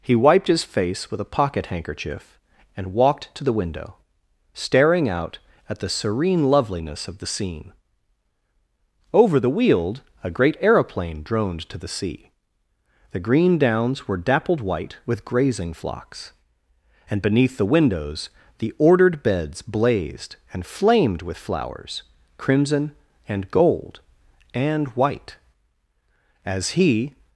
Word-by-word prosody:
He 125 - +2
wiped 150 +11 +6
his 165 +1 +3
face 90 - -4
with - - -6
a - - -10
pocket 140 -1 -1
handkerchief 85 -3 -9 0.4
and 95 -2 -9
walked 135 +5 +2
to 150 - -10
the 140 - +1
window, 85 -8 -6 0.6
staring 150 +3 +3
out 85 -6 -5 0.3
at - - -7
the - - -6
serene 150 - +1
loveliness 95 - 0
of - - -13
the - - -11
scene. 85 -6 -6 1.4
Over 135 - +6
the 125 - +1
weald 120 - +1 0.2
a - - -5
great 135 +5 +2
aeroplane 105 - +2
droned 90 -3 -4
to - - -11
the - - -12
sea. - - -8 0.8
The - - -6
green 160 - +4
downs 125 -1 0
were 100 - -2
dappled 135 - 0
white 95 -2 -6
with 120 -2 -4
grazing 120 -10 -1
flocks, 60 -6 -11 0.8
and 100 -2 -3
beneath 125 +6 +2
the - - +1
windows 95 - +1 0.3
the 110 - -5
ordered 175 +1 +6
beds 85 - -2
blazed 105 - -2 0.2
and 90 -1 -8
flamed 200 - +2
with - - -9
flowers, - - -8 0.3
crimson 145 +2 +1 0.3
and 100 -3 -6
gold - - +2 0.6
and 150 0 -1
white. 130 +3 -2 1.1
As 95 -2 -3
he 145 -7 +2
120 Hz, 130 wpm, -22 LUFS, 95-145 Hz, 1.4 s, wiped